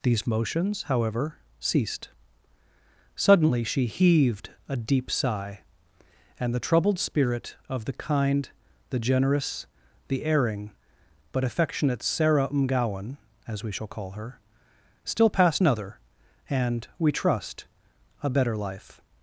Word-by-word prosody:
These 120 -4 +2
motions, 165 - -1
however, 125 +3 -1 0.2
ceased - - -1 1.0
suddenly 155 - +5
she 125 +3 0
heaved 140 - +3 0.2
a 135 - -3
deep 125 +2 -1
sigh, 100 -5 -2 0.8
and 120 -1 -1
the 125 - -2
troubled 175 - +3
spirit 125 -8 -1
of 130 -4 -4
the 135 - -4
kind, 140 -1 0 0.4
the 130 - -1
generous, 130 +4 +1 0.4
the 135 -1 -2
erring, 115 -10 0 0.6
but 130 - -1
affectionate 135 -2 0
Sarah 155 -4 +3
M'Gowan 130 -4 -1 0.3
as 105 -3 -6
we 110 - -4
shall 110 +2 -5
call 100 -2 -9
her 110 +6 -10 0.6
still 225 0 +4
passed 185 -2 +4
another, 115 - +1 0.5
and, 120 -3 -1
we 155 -3 +3
trust, - - -1 0.6
a 145 - 0
better 125 -4 +1
life. 100 -2 -8
130 Hz, 120 wpm, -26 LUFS, 115-145 Hz, 1.0 s, suddenly